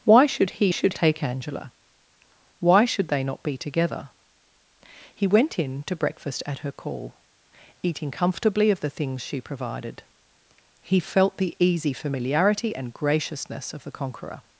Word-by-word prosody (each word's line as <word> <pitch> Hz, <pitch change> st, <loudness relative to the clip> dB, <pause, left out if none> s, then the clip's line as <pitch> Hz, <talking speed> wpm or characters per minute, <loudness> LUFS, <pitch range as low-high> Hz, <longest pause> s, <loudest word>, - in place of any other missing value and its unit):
Why 235 Hz, +6 st, +10 dB
should 195 Hz, -9 st, +1 dB
he 195 Hz, -4 st, +2 dB
should 180 Hz, +1 st, +1 dB
take 155 Hz, -2 st, +2 dB
Angela? 130 Hz, +1 st, -5 dB, 0.9 s
Why 180 Hz, +5 st, +7 dB
should 195 Hz, -7 st, 0 dB
they 140 Hz, -3 st, 0 dB
not 135 Hz, 0 st, -5 dB
be 145 Hz, -3 st, -3 dB
together? 160 Hz, +6 st, -2 dB, 1.0 s
He 200 Hz, -, 0 dB
went 215 Hz, -, +4 dB
in 140 Hz, -3 st, -3 dB
to 185 Hz, -, -4 dB
breakfast 140 Hz, -4 st, -3 dB
at 140 Hz, -2 st, -5 dB
her 145 Hz, -2 st, -6 dB
call, -, -, -9 dB, 0.7 s
eating 160 Hz, -4 st, -3 dB
comfortably 210 Hz, -, +2 dB
of 195 Hz, -, +1 dB
the 150 Hz, -, -1 dB
things 130 Hz, -3 st, -5 dB
she 135 Hz, -, -5 dB
provided. 125 Hz, -2 st, -8 dB, 0.8 s
He 190 Hz, +1 st, +2 dB
felt 190 Hz, +2 st, +2 dB
the 185 Hz, -2 st, -1 dB
easy 170 Hz, -5 st, +2 dB
familiarity 155 Hz, -, +1 dB
and 125 Hz, -3 st, -8 dB
graciousness 145 Hz, -2 st, -2 dB
of 150 Hz, -, -11 dB
the -, -, -10 dB
conqueror. 135 Hz, -4 st, -8 dB
155 Hz, 150 wpm, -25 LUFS, 135-190 Hz, 1.0 s, Why